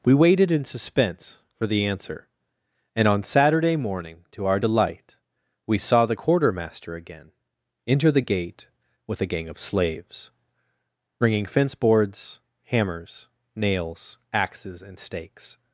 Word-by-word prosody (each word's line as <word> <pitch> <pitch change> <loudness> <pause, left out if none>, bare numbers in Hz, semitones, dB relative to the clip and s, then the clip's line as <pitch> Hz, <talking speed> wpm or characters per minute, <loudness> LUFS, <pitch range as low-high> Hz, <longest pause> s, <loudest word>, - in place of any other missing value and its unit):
We 130 +2 +7
waited 175 +5 +6
in 150 -4 +1
suspense 125 -3 -3
for 110 - -3
the 105 -1 +1
answer, 100 -1 -6 0.7
and 110 -1 +4
on 100 -1 +3
Saturday 155 +9 +3
morning, 90 - -6
to 100 - -6
our 95 0 +2
delight, 110 +1 -1 0.5
we 110 -1 +2
saw 115 +2 +4
the 115 - -1
quartermaster 95 - -1
again 85 0 -16 0.5
enter 140 +5 +4
the 140 -2 +3
gate 95 -9 -4 0.4
with - - -7
a - - +1
gang 80 0 -5
of 80 - -13
slaves, 85 -5 -4 0.9
bringing 110 -3 +1
fence 135 +7 0
boards, 110 -5 +1 0.2
hammers, 95 -9 -4 0.3
nails, 95 -6 -4 0.2
axes 90 -1 -3
and 95 -2 -18
stakes. - - -12
105 Hz, 135 wpm, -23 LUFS, 95-135 Hz, 0.9 s, We